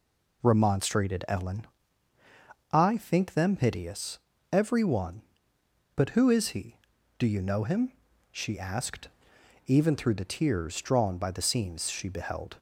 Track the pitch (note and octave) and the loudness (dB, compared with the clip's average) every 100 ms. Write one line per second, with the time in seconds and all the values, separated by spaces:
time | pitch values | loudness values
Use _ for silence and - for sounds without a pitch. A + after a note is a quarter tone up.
0 | _ _ _ _ A#2+ A2 A2 G2 - A2 | _ _ _ _ 4 6 4 2 0 0
1 | G2 F#2 - F#2+ F#2 G2 A2 _ _ _ | 0 -4 -4 -4 -4 -8 -10 _ _ _
2 | _ _ _ - _ - _ D#3 F#3 A3+ | _ _ _ -20 _ -20 _ 4 4 0
3 | - E3+ F#3+ - F3+ G3 B2 F#2+ E2+ - | 0 0 2 0 0 2 0 0 -8 -10
4 | - - _ _ _ F3+ G#3+ A#3 G#3 A2+ | -12 -14 _ _ _ 0 2 0 0 0
5 | F2 G2 _ _ _ _ _ _ _ - | -2 -10 _ _ _ _ _ _ _ 0
6 | C#3 A3+ B3+ A#3 - G2+ A#2 _ _ _ | 2 4 4 4 0 -8 -10 _ _ _
7 | _ _ A#2+ G2+ F#2 G#2 G#2+ G3+ B3+ _ | _ _ 0 0 0 -2 0 0 -2 _
8 | _ _ _ - - F#2 F#2+ G#2 - - | _ _ _ -10 -8 -6 -6 -6 -6 -12
9 | - _ _ _ _ _ - C3+ D#3+ D3 | -18 _ _ _ _ _ 2 4 4 2
10 | B2 G2 F#2 - D#3 F#2 D#2+ - - C3 | 0 -2 -4 -2 0 0 -2 -8 0 2
11 | G#2 F2+ F#2+ F2+ - B2+ F#2+ D#2+ - - | 2 -2 -4 -2 -2 -2 -4 -6 -8 -6
12 | F#2+ F#2 - E2 E2 - | -8 -8 -8 -8 -10 -14